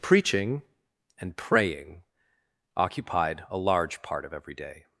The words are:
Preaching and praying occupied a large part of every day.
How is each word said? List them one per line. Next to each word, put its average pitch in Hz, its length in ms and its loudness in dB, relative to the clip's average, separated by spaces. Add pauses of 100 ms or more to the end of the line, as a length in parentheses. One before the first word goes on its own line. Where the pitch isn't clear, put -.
Preaching 139 600 4 (560)
and 90 180 -10
praying 80 640 0 (720)
occupied 85 760 0
a 95 80 -4
large 92 440 2
part 73 240 -6
of 73 80 -12
every 73 220 -12
day. 73 300 -14 (160)